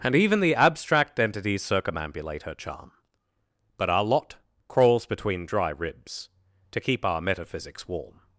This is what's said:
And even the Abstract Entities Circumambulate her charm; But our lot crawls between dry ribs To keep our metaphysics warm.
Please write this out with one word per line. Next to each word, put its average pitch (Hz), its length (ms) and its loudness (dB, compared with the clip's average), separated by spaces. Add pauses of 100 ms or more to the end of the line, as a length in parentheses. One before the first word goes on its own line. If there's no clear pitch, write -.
And 127 120 0
even 208 240 4
the 170 160 2
Abstract 151 640 2
Entities 104 440 0
Circumambulate 78 800 -4
her 80 120 -10
charm; - 380 -14 (840)
But 90 140 0
our 92 120 4
lot 120 340 0 (300)
crawls 120 380 4
between 95 400 -4
dry 90 240 0
ribs - 600 -10 (420)
To 113 80 -4
keep 131 240 -2
our 85 160 0
metaphysics - 680 -6
warm. 82 360 -10 (160)